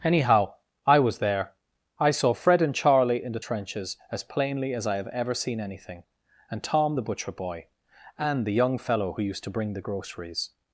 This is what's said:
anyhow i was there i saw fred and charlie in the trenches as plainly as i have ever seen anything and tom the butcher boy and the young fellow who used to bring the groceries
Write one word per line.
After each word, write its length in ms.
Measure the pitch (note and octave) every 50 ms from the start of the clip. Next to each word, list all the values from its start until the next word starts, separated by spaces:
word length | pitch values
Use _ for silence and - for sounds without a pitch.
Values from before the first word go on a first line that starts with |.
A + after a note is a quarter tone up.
| -
anyhow 500 | D#3+ F3 E3 C3 A#2 A#2 G#2+ G2+ - - _ _ _ _ _ _
i 140 | - C#3+ D3
was 200 | C3+ A#2 - -
there 320 | A2 G#2 G2+ G2 F#2+ - _ _ _ _ _ _ _ _ _ _
i 120 | D3+ D3
saw 220 | D3 - - B2+ A#2
fred 280 | - - F3+ F3 E3+
and 120 | E3 D3 A#2
charlie 480 | - - D3 C3+ C3+ B2+ A#2+ A#2+ A#2+
in 120 | - B2 A2
the 60 |
trenches 600 | A2+ - - A#2+ G#2 G2 - - G#2+ F#2+ F#2 - _ _ _
as 120 | - G2+
plainly 520 | - _ - D3 C#3 C#3 C#3 C3+ C3 C3+ B2
as 100 | A#2 G2+
i 120 | A2 G2
have 100 | G2 G2
ever 260 | A2 - B2 A#2 B2
seen 260 | B2 - - C3 A#2 A2
anything 440 | G#2 G2 G2 G2 - - F2+ F2 - _ _ _ _ _ _ _ _ _
and 120 | A#2 G#2+
tom 340 | - - - D#3 D3+ D3+ D3+
the 80 | C#3
butcher 280 | A2 A2 G#2 - - -
boy 360 | F2+ - F#2+ F2+ E2+ E2+ - _ _ _ _ _ _ - - - _ -
and 260 | D3+ D3+ C#3+ C3 A2
the 80 | G#2
young 240 | G2+ A#2 B2 C3 C3
fellow 360 | A#2+ - - A#2 A2 G2+ F2+ E2+
who 60 | -
used 220 | G#2 G2 F#2+ - -
to 60 | G#2+
bring 220 | F#2+ A#2 G#2+ G#2+
the 80 | G2+ F#2+
groceries 680 | F2+ G#2 G2+ F#2+ F2+ - - - F2 E2+ E2+ - - - _ _ _ _